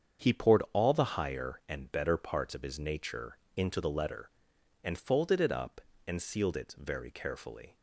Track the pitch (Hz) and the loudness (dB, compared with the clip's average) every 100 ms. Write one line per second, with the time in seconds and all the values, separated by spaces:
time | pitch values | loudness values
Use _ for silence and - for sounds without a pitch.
0 | _ _ 127 117 - 107 - 101 117 156 | _ _ 2 6 8 8 6 4 4 4
1 | 131 - 71 65 64 - - 71 65 - | 2 0 -4 -4 -8 -10 -8 -8 -4 -2
2 | 76 82 - 73 67 67 67 69 76 78 | 2 2 0 -4 -4 -6 -8 -6 -4 -4
3 | - 60 58 - _ - 92 - 76 73 | -6 -8 -10 -16 _ -2 0 0 -2 -2
4 | 76 57 - _ _ _ _ _ - 87 | -4 -6 -14 _ _ _ _ _ -6 -6
5 | - 131 170 185 160 64 62 - - _ | 0 0 2 2 2 -2 -6 -12 -20 _
6 | - 87 - 107 98 82 - - 71 67 | -6 -6 -4 0 0 0 -8 -12 -8 -6
7 | 60 - 69 62 60 57 62 _ | -8 -8 -8 -6 -10 -14 -18 _